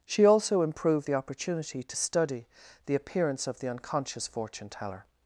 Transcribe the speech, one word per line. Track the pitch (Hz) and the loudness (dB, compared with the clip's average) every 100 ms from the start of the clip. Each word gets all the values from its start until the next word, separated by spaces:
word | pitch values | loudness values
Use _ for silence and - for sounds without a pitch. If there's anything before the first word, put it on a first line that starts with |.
She | - - | -4 6
also | 208 220 - 196 | 8 8 4 2
improved | 160 - 165 156 143 | 2 2 2 2 2
the | |
opportunity | 139 - 135 - 170 151 131 | -4 -4 -8 -4 -4 -6 -10
to | 120 | -8
study | - - 175 156 123 110 _ - - | -6 -2 0 0 -4 -10 _ -20 -16
the | - | -2
appearance | 139 - 185 160 135 - | -2 0 0 0 0 -6
of | - | -6
the | 127 | -6
unconscious | 120 - 151 135 120 - | -6 -4 -4 -4 -8 -8
fortune | 117 110 - 104 | -6 -8 -10 -14
teller. | - 104 95 - _ | -10 -10 -10 -16 _